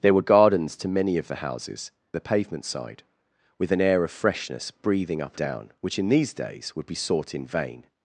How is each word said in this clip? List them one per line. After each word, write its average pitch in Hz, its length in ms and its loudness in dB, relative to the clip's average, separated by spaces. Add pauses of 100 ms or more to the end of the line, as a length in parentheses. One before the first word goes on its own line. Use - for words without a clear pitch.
There 101 120 6
were - 80 6
gardens 101 560 6
to - 100 -6
many 95 300 0
of 78 100 -4
the 67 80 -6
houses, 60 560 -10 (220)
the 82 80 -4
pavement 101 440 -2
side; 60 380 -10 (560)
with 90 140 -2
an 92 80 2
air 95 240 4
of 80 60 -4
freshness - 600 -2
breathing 90 500 -2
up 71 180 -8
down, 64 440 -6
which - 180 -4
in 98 100 -2
these 143 240 2
days - 420 -10
would 78 120 -8
be 85 80 -8
sought 78 400 -4
in 67 120 -6
vain. 62 380 -6 (200)